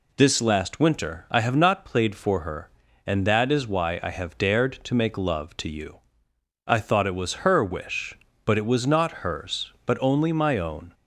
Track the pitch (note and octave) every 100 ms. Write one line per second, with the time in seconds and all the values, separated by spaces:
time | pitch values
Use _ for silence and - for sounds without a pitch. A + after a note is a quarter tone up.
0 | _ - C3+ - A2+ G2+ F#2 - D#3+ D3
1 | D#2 E2 - A#2 A#2 C#3 F3+ F#3+ - B2
2 | A2 - G#2 F#2+ D#2+ D2+ - _ _ _
3 | - G2 G2 A2 B2+ D3 A#2+ F#2+ E2+ F2
4 | F2+ F2 F2 - G2 A2 C3 - - B2
5 | A2+ - F#2 D#2 D2+ - E2 D2+ D2+ D#2+
6 | _ _ _ _ _ _ - A#2 - G#2+
7 | G2 F#2 F2+ - F#3+ F3+ G2 F2 - -
8 | - - _ _ - G#2+ G#2+ B2 B2+ D#3
9 | E3 - F2+ D2 - - - _ - A#2+
10 | C3 C#3+ D#3+ D#3+ D3+ A#2 E2 D2+ F2 _